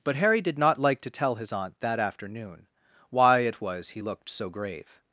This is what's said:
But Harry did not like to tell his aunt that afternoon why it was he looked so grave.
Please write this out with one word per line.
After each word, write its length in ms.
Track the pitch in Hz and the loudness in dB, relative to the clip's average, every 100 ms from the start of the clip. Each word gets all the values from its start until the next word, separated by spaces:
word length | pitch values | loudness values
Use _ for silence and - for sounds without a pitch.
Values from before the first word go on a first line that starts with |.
But 120 | - | -2
Harry 260 | 139 208 220 | 2 2 2
did 160 | 180 143 | 0 2
not 220 | 151 151 | 2 4
like 220 | 143 139 | 2 2
to 80 | 123 | -6
tell 260 | - 139 | -2 -2
his 160 | 113 113 | -2 -6
aunt 240 | 101 95 _ | -6 -6 _
that 200 | 117 113 | -4 -2
afternoon 680 | 104 - 101 113 107 82 _ _ _ _ _ | -2 -4 -12 -12 -12 -16 _ _ _ _ _
why 300 | 123 127 127 | 6 6 6
it 220 | 120 - | 2 -2
was 280 | 98 90 - | -6 -6 -8
he 120 | 110 | -8
looked 300 | 104 98 - | -8 -8 -10
so 200 | - 98 | -8 -8
grave. 520 | 95 101 80 - _ _ | -6 -8 -10 -16 _ _